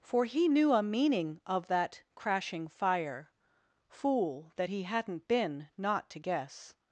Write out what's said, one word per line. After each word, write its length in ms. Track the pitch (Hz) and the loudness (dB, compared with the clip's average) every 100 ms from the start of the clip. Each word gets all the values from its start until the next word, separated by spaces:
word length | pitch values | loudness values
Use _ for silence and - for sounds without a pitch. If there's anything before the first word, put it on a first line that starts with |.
For 240 | - 240 | 0 0
he 220 | 240 269 339 | 2 2 4
knew 260 | 294 302 | 6 6
a 100 | 233 | 4
meaning 560 | 208 220 302 226 156 156 | 2 2 2 2 0 -8
of 220 | - 185 175 | -4 -4 0
that 360 | 180 175 - _ | 0 0 -6 _
crashing 520 | - 220 190 - 170 160 | -8 -2 -2 -2 -8 -8
fire. 640 | - 190 180 156 127 151 _ _ _ _ _ _ | -2 0 2 -2 -8 -14 _ _ _ _ _ _
Fool 640 | - 277 262 170 135 160 | -4 0 2 0 -4 -12
that 140 | - 180 | -6 -4
he 160 | 202 | -4
hadn't 440 | 180 226 226 170 - | -4 -4 -4 -8 0
been 400 | 240 185 143 147 - | 0 0 -4 -12 -6
not 340 | 196 208 - | -2 -2 -4
to 100 | 160 | -10
guess. 580 | 180 165 135 - - _ _ | -4 -4 -4 -14 -20 _ _